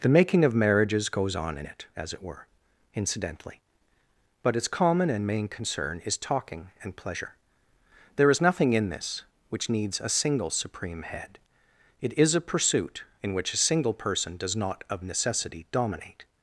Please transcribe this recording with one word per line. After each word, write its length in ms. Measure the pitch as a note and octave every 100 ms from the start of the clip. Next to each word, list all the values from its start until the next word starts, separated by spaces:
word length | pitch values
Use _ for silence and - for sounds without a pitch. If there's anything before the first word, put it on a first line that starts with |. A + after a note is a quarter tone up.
The 80 | C3
making 340 | D#3 F#3 F3+
of 120 | D3
marriages 540 | A2+ G#2+ G#2 G#2 G#2+ G#2
goes 260 | G2+ G2
on 240 | F#2 D#2+ D2
in 80 |
it, 220 | D2+ - - -
as 160 | E2
it 100 | -
were, 240 | F#2 C#2+ - _ _ _ _
incidentally, 680 | A2+ G2+ - F2 D#2 - - _ _ _ _ _ _ _ _
but 120 | B2+
its 140 | A#2 -
common 400 | - F3 E3+ F3+
and 180 | G#2+ G2+
main 220 | G#2+ G#2+
concern 520 | - F2+ - D2 E2+
is 120 | G#2 -
talking 540 | - C3 - E2 F2+ _
and 120 | G2+
pleasure. 360 | - F#2+ E2+ - _ _ _ _ _ _ _ _
There 160 | - C#3+
is 100 | C3+
nothing 320 | F3 F3+ C#3
in 180 | A2+ G2+
this 340 | D#2+ - - - _ _
which 200 | A2 -
needs 300 | A2+ G#2 -
a 100 | A#2+
single 420 | - D#3 C#3 E2
supreme 520 | - - - F2+ E2
head; 360 | - - - - _ _ _ _ _ _
it 160 | B2+ -
is 160 | D#3
a 60 | E3
pursuit 640 | - - - B2+ E2 - - _
in 100 | G2+
which 200 | F#2+ -
a 40 | -
single 360 | - D#3+ B2
person 440 | G#2+ G#2+ F#2 - F2
does 180 | F#2
not 300 | A2 G2 - -
of 140 | G2
necessity 640 | F#2 - B2 A2+ G#2 E2 D#2+
dominate. 520 | C3 A#2 F2 - - - _